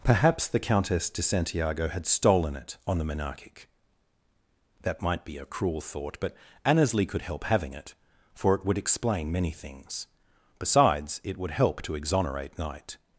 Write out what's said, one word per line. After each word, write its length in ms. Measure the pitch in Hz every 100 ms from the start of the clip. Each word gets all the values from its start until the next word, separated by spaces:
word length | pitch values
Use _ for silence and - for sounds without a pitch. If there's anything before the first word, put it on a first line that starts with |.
Perhaps 440 | - 104 151 165 -
the 120 | 117
Countess 520 | - 104 92 90 -
de 100 | -
Santiago 680 | - 98 85 85 80 80 80
had 200 | 85 -
stolen 480 | - 113 95 78
it 220 | 69 - - -
on 100 | 87
the 80 |
Monarchic! 640 | 78 76 71 67 - - - _ _ _ _ _ _ _ _ _ _ _
That 180 | 92 87
might 240 | 87 87
be 120 | - 71
a 80 |
cruel 360 | 69 - 95 78
thought, 360 | - 73 71 -
but 140 | - - - -
Annesley 420 | 131 160 135 110
could 160 | 98 98
help 220 | - 80
having 300 | - 110 73
it, 220 | 69 - - _ _ _
for 220 | - 98
it 80 | 95
would 140 | 95 101
explain 520 | - - 117 95 78
many 200 | 87 87
things. 560 | 76 73 67 - - - _ _ _ _ _
Besides, 640 | - 139 127 73 73 -
it 140 | - 92
would 120 | 90
help 300 | 90 117 -
to 120 | -
exonerate 680 | 78 76 92 78 69 69 -
Knight. 380 | 78 69 - - _